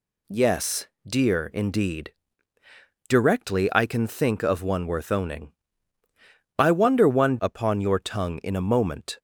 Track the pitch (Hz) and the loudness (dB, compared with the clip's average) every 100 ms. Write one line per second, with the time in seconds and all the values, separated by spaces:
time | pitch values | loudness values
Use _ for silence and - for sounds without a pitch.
0 | _ _ _ 104 123 85 - - - _ | _ _ _ 0 2 2 -2 -6 -10 _
1 | 104 127 127 87 78 - 104 107 98 78 | -4 0 2 0 -2 -4 -2 0 -2 -4
2 | 76 _ _ _ _ _ _ - _ _ | -12 _ _ _ _ _ _ -20 _ _
3 | _ 127 123 240 - 95 95 104 113 120 | _ 4 4 0 -2 0 2 0 0 -2
4 | 113 - 131 104 82 92 92 95 85 82 | -4 -2 -2 0 -2 -2 -2 -4 -2 -6
5 | - 101 90 73 71 _ _ _ _ _ | -2 -2 -2 -8 -14 _ _ _ _ _
6 | _ _ _ _ _ - 151 170 226 262 | _ _ _ _ _ 0 2 4 2 4
7 | 170 127 135 123 95 - 110 101 98 95 | 4 4 2 0 -4 -2 -2 0 0 -2
8 | - 107 90 80 - 95 92 123 98 73 | -2 -4 -4 -4 -4 -2 0 0 0 -4
9 | - - | -12 -16